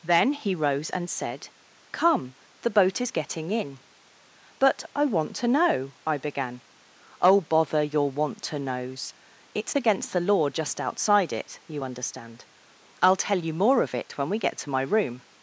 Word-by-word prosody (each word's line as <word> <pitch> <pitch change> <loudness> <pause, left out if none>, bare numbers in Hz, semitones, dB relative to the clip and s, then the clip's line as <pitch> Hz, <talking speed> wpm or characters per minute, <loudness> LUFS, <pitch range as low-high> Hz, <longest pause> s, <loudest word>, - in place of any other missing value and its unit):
Then 175 - +4
he 205 -10 -2
rose 145 -2 0
and 175 -1 -3
said: - - -5 0.4
"Come, 135 - +2 0.3
the 235 - 0
boat 200 +1 +4
is 245 -1 -1
getting 160 +2 -4
in." 145 - -3 0.8
"But 270 0 +3
I 290 0 +3
want 170 - -1
to 240 - -1
know" 240 - +2
I 155 -1 +1
began. 135 -4 -5 0.6
"Oh, 190 +2 +8
bother 160 -3 +2
your 150 -1 +1
'want 150 +2 -3
to 150 - -4
knows.' 130 -1 -5 0.4
It's - - -2
against 225 -10 +1
the 180 - +2
law 175 -5 +3
just 155 +1 -3
outside 205 -4 +2
it, - - -7
you 150 -3 -6
understand. 125 -2 -7 0.6
I'll 185 +1 +7
tell 195 0 0
you 165 -2 -4
more 230 +9 +4
of - - -3
it - - -6
when 140 +2 -2
we 210 - 0
get 215 - -2
to 145 - -7
my 130 -1 +1
room. 135 - 0
160 Hz, 175 wpm, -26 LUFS, 140-205 Hz, 0.8 s, Oh